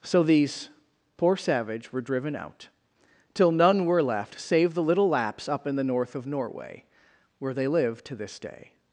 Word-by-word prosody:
So 180 Hz, -2 st, +3 dB
these 150 Hz, -2 st, +2 dB, 0.5 s
poor 180 Hz, +3 st, +3 dB
savage 115 Hz, -7 st, -3 dB
were 130 Hz, -, -4 dB
driven 135 Hz, +4 st, -4 dB
out, -, -, -12 dB, 0.6 s
till 185 Hz, -5 st, +5 dB
none 175 Hz, +3 st, +5 dB
were 170 Hz, -1 st, +3 dB
left, 110 Hz, -5 st, -4 dB
save 170 Hz, 0 st, +2 dB
the 175 Hz, 0 st, -1 dB
little 185 Hz, +5 st, +3 dB
Lapps 125 Hz, -6 st, -2 dB
up 145 Hz, 0 st, -4 dB
in 140 Hz, -, -2 dB
the 135 Hz, -, -1 dB
north 125 Hz, -1 st, -2 dB
of 135 Hz, -3 st, -8 dB
Norway, 140 Hz, -1 st, -8 dB, 0.5 s
where 135 Hz, -1 st, -5 dB
they 135 Hz, 0 st, -2 dB
live 120 Hz, -7 st, 0 dB
to 135 Hz, -, -11 dB
this 105 Hz, -4 st, -11 dB
day. -, -, -15 dB
145 Hz, 180 wpm, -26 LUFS, 125-170 Hz, 0.6 s, till